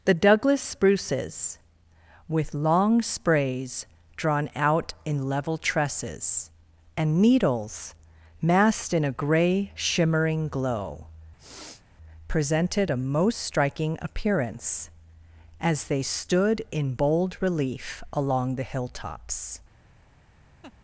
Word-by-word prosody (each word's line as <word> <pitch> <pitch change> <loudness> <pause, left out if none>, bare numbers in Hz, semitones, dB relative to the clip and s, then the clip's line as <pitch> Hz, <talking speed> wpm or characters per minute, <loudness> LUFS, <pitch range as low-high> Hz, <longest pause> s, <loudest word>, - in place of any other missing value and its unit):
The 190 - +6
Douglas 215 +10 +5
Spruces, 195 - 0 0.7
with 155 -2 -2
long 185 +10 +4
sprays 135 - 0 0.3
drawn 150 -2 0
out 150 +3 +1
in 145 -3 -2
level 145 +4 -2
tresses, 145 - -2 0.5
and 155 +3 +2
needles 140 - +3 0.5
massed 195 +2 +3
in 160 -3 +2
a 140 - 0
gray, 170 +9 +1
shimmering 160 -2 +1
glow, 110 - -4 1.2
presented 165 +5 +1
a 145 - +1
most 150 - 0
striking 155 +1 0
appearance 165 - -3 0.7
as 160 -4 0
they 140 -3 -2
stood 205 - +1
in 145 -4 -2
bold 160 +8 +1
relief 150 -10 -3
along 130 -3 -1
the 130 0 -5
hilltops. 125 -2 -7
155 Hz, 95 wpm, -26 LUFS, 135-180 Hz, 1.2 s, The